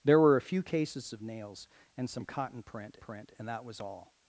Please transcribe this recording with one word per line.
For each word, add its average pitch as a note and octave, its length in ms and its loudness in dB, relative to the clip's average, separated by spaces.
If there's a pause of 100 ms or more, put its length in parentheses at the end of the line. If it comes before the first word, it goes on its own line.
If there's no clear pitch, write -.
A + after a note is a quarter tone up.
There D3 160 8
were D3+ 160 8
a B2 60 2
few F#3 220 -4
cases D#3 500 -6
of G#2+ 80 -14
nails A2 460 -12 (280)
and B2+ 140 -6
some A2+ 160 -10
cotton B2+ 380 -8
print G#2+ 340 -14
print, G#2+ 420 -16
and A2 80 -10
that A#2 160 -8
was A#2 160 -16
all. G2 360 -14 (140)